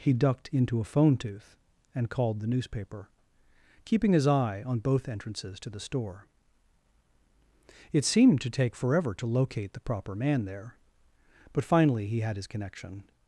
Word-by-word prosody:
He 145 - +3
ducked 130 +1 +1
into 125 -3 +1
a 110 - -3
phone 145 +1 +5
tooth 110 -4 -12 0.4
and 120 -3 -3
called 115 -4 -2
the 110 - -7
newspaper, 110 -4 -5 0.7
keeping 220 -3 +2
his 145 -4 +5
eye 120 -9 +1
on 125 -2 -2
both 135 +4 0
entrances 100 -4 -9
to - - -11
the 105 -3 -13
store. 100 -6 -7 1.6
It 150 -5 +2
seemed 225 - +7
to 125 - -4
take 120 -1 -1
forever 150 +9 +1
to 120 - -7
locate 115 -4 -2
the - - -13
proper 100 -5 -6
man 130 0 0
there, 100 +5 -13 0.7
but - - -2
finally 145 -11 +4
he 115 +2 -3
had 110 -2 -4
his 100 0 -9
connection. 100 -2 -11
120 Hz, 165 wpm, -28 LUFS, 105-135 Hz, 1.6 s, seemed